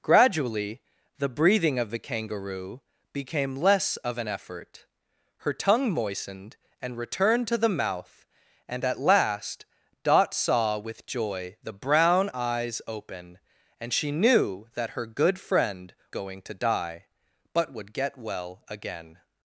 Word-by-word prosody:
Gradually 120 - +4 0.4
the 140 0 0
breathing 160 - +4
of 120 -4 -1
the 115 - -3
Kangaroo 105 -3 -6 0.3
became 140 -1 -2
less 195 +7 +4
of 120 0 -5
an 120 -2 -3
effort, 105 - -8 0.5
her - - -2
tongue 225 +4 +3
moistened 100 - -4 0.3
and 125 -1 -6
returned 215 - +2
to 235 - +2
the 230 0 +3
mouth, 95 - -3 0.4
and 125 +1 -6
at 130 0 0
last 130 - +3 0.4
Dot - - +5
saw 110 -3 +2
with 115 +1 -10
joy 100 -6 -4
the 110 - -8
brown 165 - +4
eyes 120 -1 -2
open, 95 -5 -10 0.4
and 120 +1 -7
she 145 +4 +1
knew 150 - +3
that 120 -1 -3
her 120 - -5
good 150 +12 +2
friend 90 - -1 0.2
going 95 0 -7
to 110 - -9
die, 90 -6 -2 0.5
but 170 -5 0
would 105 -2 -10
get 135 +3 -3
well 90 -5 -7
again. 85 -5 -9
120 Hz, 140 wpm, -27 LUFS, 105-150 Hz, 0.5 s, Dot